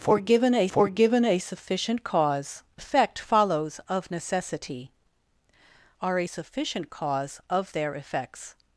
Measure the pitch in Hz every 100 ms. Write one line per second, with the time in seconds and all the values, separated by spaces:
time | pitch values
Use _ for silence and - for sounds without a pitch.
0 | - 214 202 233 247 240 190 - 202 190
1 | 220 240 233 180 - 185 - 185 - 233
2 | - 180 151 143 143 - _ - - 285
3 | 220 - - 220 202 156 156 - - 190
4 | - 170 - 185 - 156 - 127 131 _
5 | _ _ _ _ _ _ _ _ _ _
6 | 185 180 175 - 156 - 302 202 156 -
7 | 151 139 139 - _ 180 190 160 151 147
8 | - 139 123 - - _ _